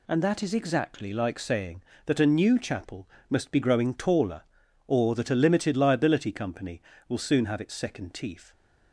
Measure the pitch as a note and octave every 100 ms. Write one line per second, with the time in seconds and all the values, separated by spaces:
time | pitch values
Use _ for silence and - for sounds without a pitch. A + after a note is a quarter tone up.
0 | - E3 F#3+ G#3 G3 A3 E3+ D#3 - -
1 | G2+ G#2+ A#2 - - A2+ F#2 F2 _ -
2 | - D3 D3 D3+ G3+ B3 - A2 - F#2+
3 | - - _ C3+ - C#3+ A#2+ A#2+ A#2+ B2
4 | - E3+ G#2 D#2 _ _ _ _ - C3+
5 | A2+ A#2 A#2 B2+ D#3 E3+ D#3+ C3 C#3 B2+
6 | D#3 D3+ G#2+ - G2 E2+ F#2 E2+ _ -
7 | _ A#2+ - C#3 G#2+ G#2+ G#2 - A#2+ -
8 | F2+ - A2+ E2 - _ _ _ _